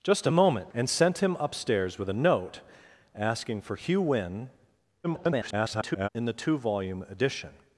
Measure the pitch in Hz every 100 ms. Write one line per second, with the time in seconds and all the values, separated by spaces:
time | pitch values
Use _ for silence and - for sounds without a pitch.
0 | - 196 - 165 190 113 - 120 123 -
1 | 170 180 190 175 147 - - 104 92 90
2 | 98 104 170 120 90 - - - - -
3 | _ - 107 117 - 107 - 101 - 190
4 | 170 123 87 98 127 _ _ _ _ _
5 | 170 165 170 139 - 104 110 113 - 95
6 | 98 113 117 113 - 156 117 101 95 92
7 | - 95 135 - 82 - _